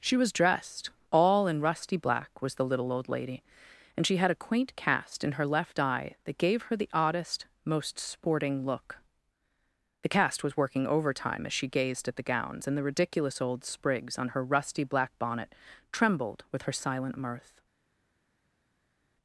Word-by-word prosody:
She 255 - +4
was 250 -6 +3
dressed 175 +2 +2 0.2
all 190 +5 +7
in 160 -4 +1
rusty 165 +5 0
black, 120 -7 -1
was 135 -1 -3
the 130 - 0
little 130 -1 0
old 125 0 -3
lady, 130 0 -5 0.5
and 165 - +2
she 195 - +4
had 185 0 +4
a 175 - +2
quaint 250 +3 -1
cast - - 0
in 145 - 0
her 150 +1 0
left 155 +4 0
eye 135 -4 0
that 140 - -8
gave 205 +7 +3
her 230 - -1
the 210 -1 -2
oddest, 160 +1 +1 0.2
most 155 -2 -2
sporting 145 -5 -1
look. 130 -2 -5 1.0
The - - 0
cast - - +3
was 145 -2 -2
working 135 -2 +1
overtime 145 -3 0
as - - -7
she 135 - 0
gazed 130 0 -1
at 125 - -3
the 130 - -6
gowns, 125 0 -2
and 140 +1 0
the 140 - -2
ridiculous 145 -2 0
old 125 0 -2
sprigs 125 -4 -2
on 125 - -2
her 130 +2 -2
rusty 145 +3 +1
black 130 -1 0
bonnet 120 -2 -4 0.4
trembled 210 - +1
with 135 - -4
her 135 - -3
silent 130 -1 -3
mirth. 120 -2 -8
140 Hz, 175 wpm, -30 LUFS, 130-165 Hz, 1.0 s, all